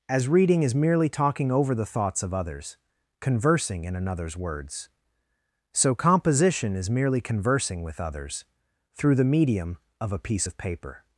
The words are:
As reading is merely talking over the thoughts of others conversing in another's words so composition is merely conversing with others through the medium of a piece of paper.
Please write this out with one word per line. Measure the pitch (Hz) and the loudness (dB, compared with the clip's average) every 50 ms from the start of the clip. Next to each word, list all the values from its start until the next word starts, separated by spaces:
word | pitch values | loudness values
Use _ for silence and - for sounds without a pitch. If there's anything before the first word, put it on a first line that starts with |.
| _ - | _ -2
As | 131 131 123 | -2 0 2
reading | 131 160 185 190 175 180 170 | 4 4 4 6 6 4 4
is | 151 127 113 | 4 2 2
merely | 139 151 165 170 165 160 | 2 2 4 4 4 2
talking | 147 - - 147 143 139 - 139 131 | 0 0 0 0 0 2 0 -2 2
over | 127 135 147 131 131 | 2 2 2 2 0
the | 110 107 | -2 -2
thoughts | - - 120 104 95 - - | -4 -2 -2 -2 -2 -2 -4
of | - 92 92 | -4 -2 -2
others | 95 90 85 71 71 71 - - _ _ _ _ _ _ _ _ _ | -4 -4 -4 -8 -10 -12 -16 -18 _ _ _ _ _ _ _ _ _
conversing | - 139 127 110 101 151 170 156 - - 98 85 82 | -2 0 0 2 4 2 2 2 0 -4 -6 -6 -6
in | 90 92 | -6 -4
another's | 90 92 95 92 85 85 80 78 | -4 -2 -4 -4 -4 -6 -8 -6
words | 90 90 87 78 73 71 71 - - - _ _ _ _ _ _ _ _ _ _ _ _ _ _ _ _ _ _ | -6 -6 -6 -6 -6 -8 -12 -14 -16 -18 _ _ _ _ _ _ _ _ _ _ _ _ _ _ _ _ _ _
so | - - 139 123 | 0 0 2 0
composition | - - 165 185 180 - 170 143 135 170 190 - - - 104 95 | 2 4 4 4 4 4 2 4 4 4 2 2 0 -2 -2 -2
is | 95 92 92 | -2 -2 -2
merely | 120 127 135 135 131 123 | 0 0 0 0 0 -2
conversing | - - 117 104 92 120 135 135 - - 95 87 85 | -2 -2 -4 0 0 0 0 0 0 -4 -6 -6 -8
with | 80 78 - | -8 -6 -6
others | 87 80 71 71 69 71 - - - _ _ _ _ _ _ _ _ _ _ | -6 -6 -6 -8 -10 -10 -12 -12 -14 _ _ _ _ _ _ _ _ _ _
through | - - 147 139 | 0 2 2 4
the | 127 131 | 4 4
medium | 127 143 160 160 131 110 95 82 85 87 - _ _ _ _ | 4 4 2 2 2 0 -2 -2 -6 -8 -10 _ _ _ _
of | 113 101 | -6 -6
a | 101 92 | -6 -6
piece | - - 113 92 - | -4 -4 -4 -2 -4
of | 92 - | -6 -8
paper. | - - 95 85 - - 69 64 - _ _ _ | -8 -8 -8 -8 -8 -10 -16 -16 -18 _ _ _